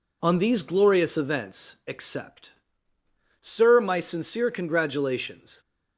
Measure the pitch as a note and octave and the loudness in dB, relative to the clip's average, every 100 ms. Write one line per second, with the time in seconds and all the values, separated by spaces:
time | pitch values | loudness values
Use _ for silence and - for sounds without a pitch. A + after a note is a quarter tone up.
0 | _ _ E3 F3 G#3+ A#3+ C#3+ F3+ G3+ F#3+ | _ _ 0 2 0 0 -2 2 4 4
1 | D#3+ D#3+ C#3 D3 G2 - - - - - | 2 -2 -2 -6 -6 -8 -10 -12 -16 -8
2 | - C3+ F#2 _ - _ _ _ _ _ | -6 -6 -10 _ -20 _ _ _ _ _
3 | _ _ _ _ - - A#3 A#3+ G3 F3+ | _ _ _ _ -2 4 6 6 4 -2
4 | E3 E3+ D3+ A3+ A#3+ - E3+ E3 D#3 C3+ | -2 -2 -4 -2 -2 -2 -2 -2 0 -2
5 | C#3 B2 - E2+ - - _ _ _ | -2 -4 -6 -12 -16 -18 _ _ _